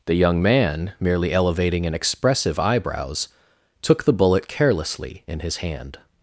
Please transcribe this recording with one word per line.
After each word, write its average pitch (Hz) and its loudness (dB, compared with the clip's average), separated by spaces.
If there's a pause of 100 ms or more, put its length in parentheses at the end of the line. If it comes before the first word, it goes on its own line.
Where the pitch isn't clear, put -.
The 85 2
young 87 4
man, 92 0
merely 87 0
elevating 90 0
an 82 -2
expressive - -2
eyebrows, 82 -4 (540)
took - 2
the - 4
bullet 92 4
carelessly 80 -2
in 78 -8
his 82 -6
hand. 67 -8 (240)